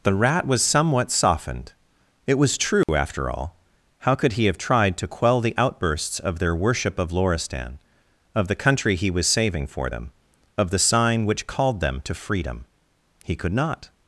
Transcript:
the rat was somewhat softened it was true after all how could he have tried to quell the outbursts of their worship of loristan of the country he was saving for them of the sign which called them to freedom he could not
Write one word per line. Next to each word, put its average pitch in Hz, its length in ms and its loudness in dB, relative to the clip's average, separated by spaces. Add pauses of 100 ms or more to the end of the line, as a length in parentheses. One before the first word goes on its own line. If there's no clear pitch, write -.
the 98 120 2
rat 127 320 2
was 131 160 2
somewhat 147 480 2
softened 67 600 0 (520)
it 120 140 2
was 139 180 4
true 190 380 2
after 69 340 -2
all 64 260 -6 (440)
how 131 160 2
could 131 180 0
he 110 120 2
have 95 120 2
tried 104 400 2
to - 100 -6
quell 120 340 2
the 113 180 0
outbursts 92 600 -2
of 85 200 -4
their 85 160 2
worship 104 420 0
of 87 140 -2
loristan 80 640 -2 (560)
of 104 140 0
the 101 80 0
country 131 400 2
he 92 160 0
was 87 160 0
saving 87 400 0
for 65 220 -6
them 60 260 -8 (440)
of 98 140 0
the 95 80 0
sign 117 480 2
which 107 220 -2
called 131 320 -2
them 67 240 -2
to - 100 -6
freedom 67 520 -6 (580)
he 90 100 -4
could 85 180 -4
not 143 360 -4 (180)